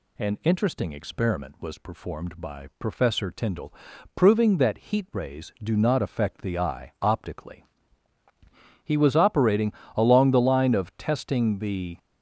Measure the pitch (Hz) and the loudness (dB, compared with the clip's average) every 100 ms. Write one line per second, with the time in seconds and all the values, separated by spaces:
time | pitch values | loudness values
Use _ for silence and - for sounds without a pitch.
0 | _ - 104 101 165 180 196 - 85 73 | _ -6 -4 0 0 0 -2 -4 -8 -8
1 | - - 113 85 69 - 85 - - 87 | -12 -2 -2 -2 -6 -10 -10 -10 -14 -12
2 | 90 78 87 85 78 71 71 _ 113 - | -10 -8 -8 -8 -12 -12 -16 _ -8 0
3 | 123 - 95 - 113 82 69 - - - | -2 0 -6 -4 -6 -4 -10 -16 -20 -20
4 | - - 185 220 226 180 120 - - 208 | -18 2 4 4 2 2 0 0 -6 -6
5 | 190 101 73 73 - _ 107 104 113 131 | -6 -8 -8 -10 -16 _ -2 2 2 2
6 | 101 - 104 _ 95 87 85 64 65 _ | -2 -2 -4 _ -6 -2 -2 -4 -14 _
7 | 104 110 85 76 - - _ _ _ _ | -2 -2 -4 -12 -16 -20 _ _ _ _
8 | _ _ _ _ - _ - _ - 151 | _ _ _ _ -20 _ -20 _ -4 2
9 | 147 139 202 - 120 104 107 - - - | 4 4 2 4 2 2 -2 -6 -8 0
10 | 117 127 135 127 123 131 131 110 90 - | 6 6 6 4 4 2 2 0 -2 -8
11 | - 151 - 131 117 98 104 98 90 85 | -6 -6 -2 0 0 0 -4 -4 -6 -10
12 | _ _ | _ _